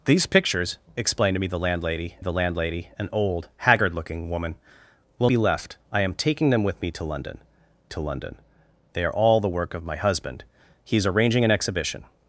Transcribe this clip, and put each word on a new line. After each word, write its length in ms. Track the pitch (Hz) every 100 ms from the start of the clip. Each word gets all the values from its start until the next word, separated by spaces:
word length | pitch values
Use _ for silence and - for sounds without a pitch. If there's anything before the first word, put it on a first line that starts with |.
"These 200 | - 170
pictures," 540 | - 190 185 92 87 - _
explained 400 | - - - 101
to 40 | 92
me 60 |
the 140 | 95 90
landlady 560 | 90 87 82 82 85 -
the 140 | 90
landlady, 560 | 87 90 85 82 85 87 -
an 100 | 101
old, 360 | 107 101 87 - _
haggard 360 | - 113 98
looking 340 | 82 80 82 82
woman, 280 | 85 85 85 _ - - _ _ _
"will 100 | 123
be 100 | 120
left, 400 | 104 78 - - _
I 120 | 104
am 100 | 95
taking 380 | 90 151 147 151
them 120 | 120
with 180 | 101 -
me 80 | 87
to 120 | -
London 340 | 80 71 - - _ _ _ _ _
to 120 | -
London. 360 | 73 69 - - _ _ _ _ _
They 100 | -
are 80 | 87
all 280 | 98 113 113
the 80 | 101
work 260 | 87 87
of 100 | 87
my 100 | 82
husband. 500 | 78 104 90 67 64 - _ _ _
He 140 | - 110
is 80 |
arranging 400 | 95 95 117 120
an 60 | 113
exhibition." 540 | 104 - 92 76 55 - _